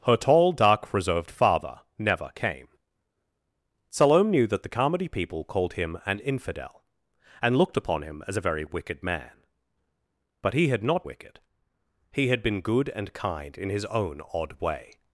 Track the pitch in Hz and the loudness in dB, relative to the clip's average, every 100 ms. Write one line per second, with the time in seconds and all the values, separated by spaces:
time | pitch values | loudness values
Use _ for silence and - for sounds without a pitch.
0 | - 117 - 160 180 165 104 107 - 101 | 2 2 6 6 4 4 4 4 2 -2
1 | 90 85 85 - 117 82 73 60 _ - | 0 -2 -2 2 4 4 -2 -16 _ -4
2 | 107 87 69 - 110 67 67 _ _ _ | -2 0 -4 -4 -4 -4 -16 _ _ _
3 | _ _ _ _ _ _ _ _ _ - | _ _ _ _ _ _ _ _ _ 4
4 | 143 160 214 170 113 101 - 113 139 175 | 6 6 6 4 2 0 -4 -2 0 0
5 | 180 107 85 80 76 98 90 - 82 82 | -4 -4 -4 -6 -4 -2 -2 -2 -6 -6
6 | - 101 131 135 - 82 65 _ _ _ | -6 -4 -4 -6 -6 -10 -12 _ _ _
7 | _ _ _ - 117 127 185 - - 80 | _ _ _ -2 2 4 2 0 -2 -4
8 | 76 76 - 101 90 78 76 87 - 80 | -4 -10 -6 -2 -2 -2 -4 -8 -8 -8
9 | 90 82 60 _ _ _ _ _ _ _ | -4 -4 -8 _ _ _ _ _ _ _
10 | _ _ _ _ 95 127 165 120 113 175 | _ _ _ _ -2 0 0 0 0 -2
11 | - - - - _ _ _ _ _ _ | -4 -16 -20 -20 _ _ _ _ _ _
12 | _ - 131 123 113 101 98 120 139 107 | _ -2 0 0 0 -2 0 0 0 -6
13 | 101 - 101 80 73 78 95 101 104 113 | -10 -6 -6 -6 -10 -8 -6 -4 -4 -4
14 | 92 73 78 87 78 - 85 71 - _ | -4 -6 -8 -6 -6 -4 -4 -4 -12 _
15 | _ | _